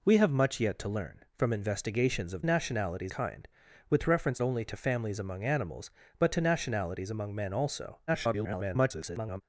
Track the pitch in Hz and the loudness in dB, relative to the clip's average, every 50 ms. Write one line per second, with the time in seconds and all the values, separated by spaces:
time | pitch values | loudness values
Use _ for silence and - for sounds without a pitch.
0 | _ 190 220 208 214 175 139 131 135 135 - - 113 104 95 - - 101 104 107 | _ 6 8 8 6 6 6 4 4 2 2 0 0 0 0 -2 -6 -4 -4 -4
1 | 90 - - - - _ _ - 131 120 117 104 98 107 101 - - 113 101 117 | -4 -6 -12 -18 -20 _ _ -2 0 0 0 0 -2 -2 -4 -2 -4 -2 0 2
2 | 123 131 - - 95 85 95 87 151 165 165 165 - - 127 107 101 87 85 - | 2 2 2 0 -4 -6 -6 -2 0 0 0 0 0 -2 -2 -2 -2 -2 -4 -6
3 | 92 95 - - 120 95 - - - - _ _ _ - - - _ _ 151 143 | -6 -6 -4 -4 -4 -4 -6 -10 -18 -20 _ _ _ -20 -20 -20 _ _ 2 2
4 | - 160 170 165 - 147 123 - 123 131 127 117 110 - - - - 139 127 120 | 4 4 2 4 2 -2 0 2 0 0 2 0 -2 -4 -8 -4 0 0 0 0
5 | 113 107 101 107 98 95 92 92 104 127 151 143 104 82 65 64 - - _ - | 0 -2 -4 -4 -4 -6 -6 -4 0 0 0 0 0 -4 -6 -10 -12 -14 _ -20
6 | - - _ _ 170 170 - 170 165 165 170 - - 139 113 104 92 85 92 92 | -20 -20 _ _ 2 2 2 2 2 2 2 0 0 -2 0 0 0 -2 -4 -6
7 | 95 98 110 107 104 104 101 104 104 95 95 117 143 139 - - - - - _ | -4 -4 -4 -4 -4 -4 -4 -4 -2 -2 0 0 0 -2 -2 -6 -10 -10 -12 _
8 | _ - 165 - - 117 110 104 110 101 104 92 98 98 90 - 131 131 - - | _ -4 -2 0 0 0 0 0 -2 -2 -2 -2 -2 -2 2 2 2 2 0 -6
9 | - - 87 113 110 110 92 98 _ | -8 -6 -6 -6 -6 -6 -8 -10 _